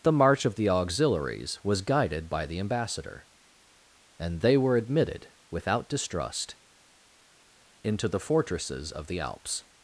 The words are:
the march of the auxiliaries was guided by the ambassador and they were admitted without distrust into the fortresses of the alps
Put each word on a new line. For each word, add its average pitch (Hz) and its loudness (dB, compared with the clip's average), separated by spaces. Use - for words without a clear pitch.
the 160 6
march 139 6
of 113 2
the 107 2
auxiliaries 87 0
was 98 0
guided 85 0
by 78 -2
the 82 -6
ambassador 107 -6
and 85 -4
they 123 6
were 131 4
admitted 123 0
without 98 -2
distrust - -6
into 107 0
the 95 0
fortresses 80 -2
of 80 -10
the 87 -4
alps - -8